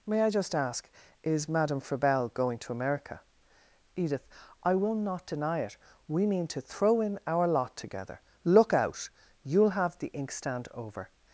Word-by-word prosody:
May 215 +1 +2
I 220 - +5
just 200 -5 0
ask 130 -5 -2 0.3
is 155 -1 0
Madame 155 -3 +1
Frabelle 135 -2 +1
going 125 -2 0
to 120 - -7
America?' 135 +4 -3 0.7
'Edith, 150 -7 -2 0.4
I 180 +1 +4
will 205 +4 +1
not 195 -5 -3
deny 160 +1 -2
it. - - -6 0.3
We 170 +7 +1
mean 185 -5 0
to 140 -3 -6
throw 215 - +3
in 205 -2 -2
our 170 +2 +3
lot 130 -6 +1
together! 95 -1 -10 0.2
Look 215 +6 +8
out! - - +1 0.3
You'll 200 +10 +5
have 180 -3 -1
the - - -6
inkstand 135 -3 -6
over!' 105 -5 -10
160 Hz, 165 wpm, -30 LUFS, 135-190 Hz, 0.7 s, Look